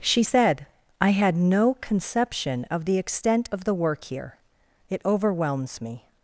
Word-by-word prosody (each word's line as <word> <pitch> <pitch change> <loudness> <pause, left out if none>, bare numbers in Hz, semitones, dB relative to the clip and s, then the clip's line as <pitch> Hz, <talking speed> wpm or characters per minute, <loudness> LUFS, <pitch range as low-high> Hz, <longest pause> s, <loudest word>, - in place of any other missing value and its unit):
She 235 - +4
said," 220 - +3 0.3
I 195 +1 +5
had 195 -3 +3
no 195 +8 +4
conception 200 - -2
of 170 -1 -3
the 190 0 +1
extent 225 +5 0
of 195 -2 -6
the 210 - +1
work 165 -5 -2
here. 130 0 -10 0.5
It 190 - -4
overwhelms 170 - -1
me." 115 0 -11
190 Hz, 155 wpm, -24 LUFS, 150-215 Hz, 0.5 s, I